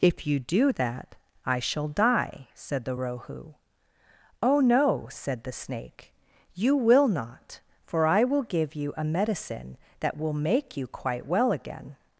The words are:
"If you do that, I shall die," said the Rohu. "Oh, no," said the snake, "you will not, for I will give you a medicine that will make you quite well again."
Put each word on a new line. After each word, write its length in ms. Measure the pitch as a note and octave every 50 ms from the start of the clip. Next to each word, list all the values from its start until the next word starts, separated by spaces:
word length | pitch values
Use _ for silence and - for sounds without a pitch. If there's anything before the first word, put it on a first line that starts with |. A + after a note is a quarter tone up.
"If 240 | - F3 E3+ - -
you 140 | D3+ D3 C#3
do 320 | B2 - - G#3 C4+ C#4+ A#3
that, 420 | - C3 A#2 A#2+ C3 - _ - - _ _ _ - _
I 140 | B2+ B2+ B2
shall 280 | - - - D3+ D3
die," 600 | D3+ D3 - G#3 A#3+ B3 F#3 - - - - C3 _ _
said 300 | - - - D3 C3+ A#2
the 100 | C3 B2+
Rohu. 600 | B2+ B2+ B2 B2 B2 - - C3 B2+ A#2+ D#3 D3 _ _ _ _ _ _ _ _ _ _ _ _ _ _ _ _ _
"Oh, 200 | - B3+ C#4+ D4
no," 480 | C4+ A#3+ A#3+ C4 D4 B3+ D#3 A#2+ - B2+
said 320 | - - - D3 C3 A#2
the 100 | - C3
snake, 600 | - - - - C3 A#2 A#2+ - _ - - _ _ _ _ _ _ _ _ _ _
"you 220 | F3 G3+ C4 C#4+
will 320 | C#4+ A#3+ A3 A#3+ C4+ C#4+ B3
not, 520 | F#3 C#3+ A2+ A#2+ B2 - _ - - - _ _ _ _ _
for 220 | _ - D#3+ D#3+
I 160 | D#3 E3+ G#3
will 200 | A#3+ B3 C#4 C#4+
give 320 | B3 - - E3 D#3 D3 -
you 180 | D3+ C#3+ C#3+ -
a 60 | -
medicine 760 | D#3 D#3 D#3 F3 G#3 A3 G3+ - - - A2+ A#2 B2 B2+ C3 - - _ _ _
that 180 | - D3 -
will 160 | D3 D#3 D#3 D3+
make 420 | D3+ D3 D#3 G#3 C#4+ - - -
you 100 | D3 C3
quite 400 | - - - - C3 B2 A#2+ -
well 260 | C3+ E3 G3+ B3+ B3
again." 440 | F3+ B2+ - - - - - C3+ C3+ _ _ _ _